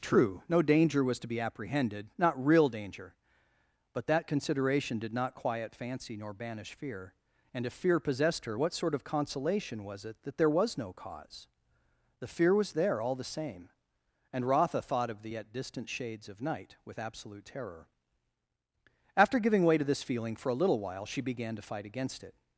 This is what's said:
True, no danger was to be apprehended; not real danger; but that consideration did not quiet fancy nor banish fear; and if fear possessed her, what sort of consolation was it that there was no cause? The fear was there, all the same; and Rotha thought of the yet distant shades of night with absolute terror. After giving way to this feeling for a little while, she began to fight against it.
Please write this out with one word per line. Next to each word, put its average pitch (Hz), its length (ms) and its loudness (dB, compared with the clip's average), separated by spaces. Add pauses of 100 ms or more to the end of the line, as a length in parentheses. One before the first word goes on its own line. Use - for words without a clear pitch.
True, 110 480 4
no 170 120 6
danger 151 420 4
was 127 160 0
to - 80 -10
be 117 120 -4
apprehended; 110 760 -4
not 139 280 0
real 151 240 8
danger; 101 440 -10 (800)
but 127 140 -4
that 160 220 2
consideration 139 680 2
did 107 160 -4
not 123 220 -2
quiet 117 400 -4
fancy 127 400 -8
nor 104 180 -10
banish 107 400 -10
fear; 98 420 -10 (380)
and 123 120 -4
if 120 80 -4
fear 175 260 2
possessed 147 460 0
her, 110 120 -4
what 143 200 0
sort 160 200 0
of 131 100 -6
consolation 147 800 -2
was 101 200 -10
it 110 200 -12
that 139 120 -8
there 156 140 8
was 190 260 2
no 98 160 -6
cause? - 560 -14 (680)
The 123 80 -10
fear 175 280 4
was 208 200 2
there, 156 260 2
all 127 140 -2
the 127 100 -6
same; 95 460 -8 (640)
and 123 120 -2
Rotha 139 360 2
thought 120 260 -2
of 107 140 -10
the 110 80 -10
yet 107 240 -10
distant 123 360 -8
shades 113 400 -8
of 101 140 -12
night 123 320 -6 (100)
with 104 140 -12
absolute 110 460 -10
terror. 90 440 -12 (1300)
After 208 220 6
giving 208 260 4
way 160 140 6
to 151 60 2
this 139 180 0
feeling 113 320 -4
for - 140 -6
a 123 80 0
little 151 240 2
while, 98 260 -6
she - 140 -6
began 120 340 -6
to 104 80 -10
fight 104 240 -10
against 123 380 -8
it. 95 100 -18 (240)